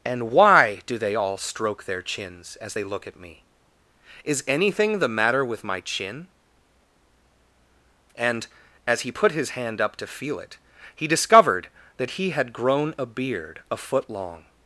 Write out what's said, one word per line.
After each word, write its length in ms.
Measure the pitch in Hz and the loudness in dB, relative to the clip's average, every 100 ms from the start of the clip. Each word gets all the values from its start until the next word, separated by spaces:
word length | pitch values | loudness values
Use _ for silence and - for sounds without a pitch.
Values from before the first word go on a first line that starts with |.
And 280 | - 123 113 | -6 -6 0
why 500 | 139 202 175 117 98 | 6 8 8 6 0
do 120 | - 120 | -8 -4
they 180 | 107 | -2
all 220 | 110 98 98 | 0 -2 -4
stroke 480 | - - 110 104 | -8 -4 -4 -4
their 160 | - 92 | -6 -8
chins 540 | - - 95 87 85 - | -6 -10 -10 -14 -18 -16
as 180 | 110 | -10
they 100 | 110 | -8
look 240 | 98 98 101 | -6 -8 -10
at 120 | - | -16
me? 260 | 87 80 _ _ _ _ _ _ - - | -20 -20 _ _ _ _ _ _ -20 -12
Is 200 | - 143 - | -4 -4 0
anything 520 | 143 202 185 214 208 | 2 2 2 0 2
the 100 | 135 | 0
matter 360 | 110 113 131 | 2 2 2
with 180 | 127 110 | -2 -4
my 180 | 104 92 | -6 -6
chin?' 480 | - - 95 127 180 _ _ _ _ _ _ _ _ _ _ _ _ _ _ _ _ _ _ | -6 -6 -8 -10 -16 _ _ _ _ _ _ _ _ _ _ _ _ _ _ _ _ _ _
and 320 | - 120 117 - - - _ | -2 -2 -2 -8 -18 -20 _
as 160 | - 120 | 0 0
he 120 | 127 | -2
put 180 | - 208 | 2 2
his 200 | 151 123 | 2 -4
hand 300 | 127 117 107 | -6 -6 -2
up 160 | 107 | -2
to 120 | - 104 | -2 -14
feel 320 | - 131 101 | -10 -8 -8
it, 200 | - - _ - - | -10 -20 _ -20 -20
he 120 | - 156 | -8 0
discovered 600 | 160 - 226 160 92 - - - - | 0 8 8 8 0 -4 -20 -20 -8
that 140 | 127 | -6
he 180 | - 190 | -4 -4
had 200 | 143 123 | -2 -4
grown 440 | 113 123 139 151 147 | -2 0 0 -2 -4
a 80 | |
beard 560 | 123 110 131 101 78 80 _ | -8 -6 -6 -6 -8 -16 _
a 60 | 117 | -10
foot 320 | - 131 - | -2 -2 -2
long. 380 | 104 90 85 - _ | -10 -10 -12 -20 _